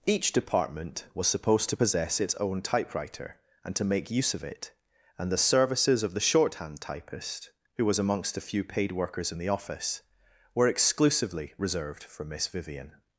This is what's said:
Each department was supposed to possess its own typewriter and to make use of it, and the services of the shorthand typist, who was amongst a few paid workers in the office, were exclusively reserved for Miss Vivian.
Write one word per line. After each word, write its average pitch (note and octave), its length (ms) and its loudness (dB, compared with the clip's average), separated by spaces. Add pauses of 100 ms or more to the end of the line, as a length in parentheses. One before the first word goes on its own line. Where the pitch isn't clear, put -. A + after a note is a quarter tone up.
Each - 260 2
department D#2+ 800 0
was F#2 140 0
supposed - 420 2
to - 80 -2
possess F2+ 460 2
its G2 160 0
own F#2+ 260 -2
typewriter - 760 -4 (240)
and F#2 120 -6
to G#2 80 0
make G2 260 0
use B2+ 220 2
of D2+ 120 -6
it, - 280 -10 (460)
and F2+ 140 0
the F#2 40 2
services C3 680 4
of F#2 120 -2
the G#2 60 0
shorthand E2+ 600 2
typist, - 720 -10 (280)
who A#2 80 2
was G#2 120 4
amongst G2+ 380 0
a G2 60 -6
few G2+ 200 -2
paid G2 300 -2
workers F2+ 400 -4
in E2 60 -8
the F2 120 -4
office, - 520 -4 (520)
were B2 140 4
exclusively G2+ 920 2
reserved E2 460 -2
for - 220 -12
Miss D2+ 220 -4
Vivian. D2 460 -8 (260)